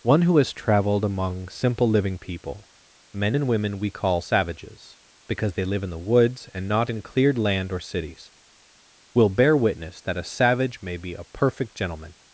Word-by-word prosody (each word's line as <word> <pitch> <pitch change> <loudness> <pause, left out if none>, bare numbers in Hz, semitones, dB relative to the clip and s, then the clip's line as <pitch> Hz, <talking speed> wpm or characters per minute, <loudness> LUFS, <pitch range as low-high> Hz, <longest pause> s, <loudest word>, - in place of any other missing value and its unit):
One 145 +8 +6
who 170 -1 +5
has 140 - +5
traveled 105 -1 +1
among 95 -2 -4
simple 120 +2 +1
living 100 -4 +1
people, 90 -1 -11 0.4
men 105 +5 0
and 145 -2 0
women 105 -3 -1
we 105 -1 -2
call 95 -3 0
savages, 85 - -3 0.3
because 105 -5 -3
they 95 - -2
live 100 +1 -2
in 95 - -5
the 85 +2 -10
woods 120 +1 +3
and 95 +1 -7
not 115 +3 +1
in 110 -2 -4
cleared 130 +1 +2
land 95 -3 0
or 90 - -3
cities, 80 - -8 0.8
will 115 -4 +6
bear 125 +10 +5
witness 110 - -1
that 90 -1 -4
a 90 - -4
savage 125 +5 +1
may 90 -2 -7
be 90 0 -10
a 85 - -12
perfect 130 +2 -2
gentleman. 85 -3 -7
105 Hz, 185 wpm, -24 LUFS, 95-120 Hz, 0.8 s, One